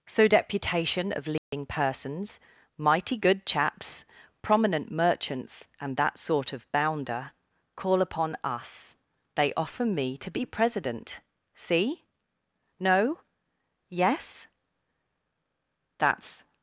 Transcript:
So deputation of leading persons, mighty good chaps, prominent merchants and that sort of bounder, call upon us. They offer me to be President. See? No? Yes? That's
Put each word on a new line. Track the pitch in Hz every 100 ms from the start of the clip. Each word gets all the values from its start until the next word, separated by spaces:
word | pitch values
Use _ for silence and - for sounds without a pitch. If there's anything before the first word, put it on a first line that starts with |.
So | - - 220
deputation | 175 - 196 - 175 165 180 185
of | - 151
leading | 156 _ 143 139
persons, | - 139 135 135 156 208 - _ _ _ -
mighty | 151 151 - 233
good | 185 190 -
chaps, | 151 151 - - - - - - _
prominent | - 214 214 160 -
merchants | 160 175 - - 135 - - - _
and | 139 131
that | 147 -
sort | - 151 127
of | 131 _
bounder, | 147 151 151 131 120 135 _ _ _ _
call | - 185 185
upon | 180 160 160 -
us. | 143 120 - - - - _ _ _
They | - 143
offer | - 151 -
me | 240 170 127 135
to | -
be | 165
President. | 247 - 233 214 135 117 - - _ _ _ - -
See? | 170 220 339 _ _ _ _ _ _ _ _
No? | 185 185 233 339 _ _ _ _ _ _ _
Yes? | 175 180 285 - - - _ _ _ _ _ _ _ _ _ _ _ _ _ _ _
That's | 147 - - - _ _